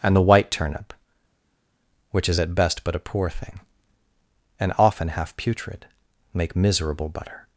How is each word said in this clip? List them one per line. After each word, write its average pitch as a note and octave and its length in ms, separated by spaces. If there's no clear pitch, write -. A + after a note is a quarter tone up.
And G2 120
the F#2+ 60
white G2 280
turnip, - 440
which F#2+ 160
is E2+ 100
at F2 180
best F2+ 280
but E2 120
a E2 40
poor F#2+ 300
thing, - 320
and F#2+ 180
often G2 320
half D#2+ 280
putrid, - 500
make E2+ 220
miserable D#2+ 540
butter. - 380